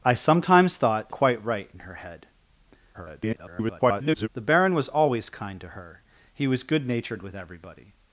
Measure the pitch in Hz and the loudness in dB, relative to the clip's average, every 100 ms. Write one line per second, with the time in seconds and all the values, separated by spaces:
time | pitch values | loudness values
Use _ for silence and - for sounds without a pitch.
0 | 127 123 - 165 175 180 180 - 120 107 | 2 2 4 2 6 6 6 2 0 0
1 | - - 135 117 107 107 - 90 95 90 | -6 0 0 2 -4 -6 -6 -18 -16 -16
2 | 90 82 - _ _ _ _ _ _ - | -16 -18 -20 _ _ _ _ _ _ -18
3 | 85 76 110 110 90 87 110 90 123 101 | -16 -6 -4 -4 -8 -6 -6 2 2 2
4 | 143 156 - - 107 165 190 170 135 151 | -2 -2 -4 -6 2 4 4 2 0 2
5 | 151 117 - - 101 95 90 98 87 80 | 2 0 -6 -10 -10 -10 -14 -16 -18 -20
6 | _ _ _ - 139 127 - 156 127 120 | _ _ _ -4 0 0 0 -2 0 -4
7 | 117 107 95 95 87 85 87 78 104 _ | -4 -10 -10 -12 -14 -16 -18 -20 -20 _
8 | _ | _